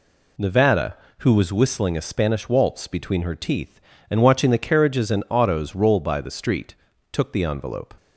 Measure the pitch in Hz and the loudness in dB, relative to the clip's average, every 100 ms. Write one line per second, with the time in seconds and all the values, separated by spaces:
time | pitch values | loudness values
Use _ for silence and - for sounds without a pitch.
0 | _ _ _ - 98 107 139 98 57 - | _ _ _ -6 0 4 4 2 -2 -10
1 | - _ 131 107 90 98 127 - 95 80 | -20 _ 2 4 2 2 0 0 -2 -2
2 | - - 107 110 - 123 101 - - 87 | -6 -2 0 0 0 0 0 -2 -8 -8
3 | - 92 87 80 - 120 67 _ _ _ | -2 -4 -2 -6 -4 -6 -6 _ _ _
4 | _ 107 123 131 131 117 - 156 151 131 | _ 4 4 4 2 0 2 2 2 0
5 | 110 101 - 120 113 80 76 92 107 104 | -2 -2 -2 0 0 0 -4 0 2 2
6 | 78 73 65 - - 85 - _ _ _ | 0 -4 -6 -8 -4 -4 -6 _ _ _
7 | _ - 131 104 82 71 65 50 50 - | _ -6 -4 -2 -2 -4 -8 -10 -12 -20
8 | _ | _